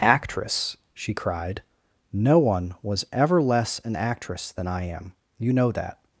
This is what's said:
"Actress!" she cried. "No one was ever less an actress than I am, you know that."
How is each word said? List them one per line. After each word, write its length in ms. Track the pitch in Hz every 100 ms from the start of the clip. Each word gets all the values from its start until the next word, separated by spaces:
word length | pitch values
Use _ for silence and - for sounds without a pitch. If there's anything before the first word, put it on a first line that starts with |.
"Actress!" 720 | 110 135 - - - - - - _
she 200 | - -
cried. 480 | - 98 87 87 98 _ _ _ _ _
"No 280 | 98 120 165
one 360 | 131 92 90 90
was 240 | 101 101 -
ever 280 | 120 147 175
less 380 | 135 120 113 -
an 100 | 113
actress 560 | 104 117 117 - - -
than 160 | - 90
I 160 | 90
am, 300 | 90 85 92 _ _ _
you 160 | 117
know 180 | 127 123
that." 300 | 98 87 - _ _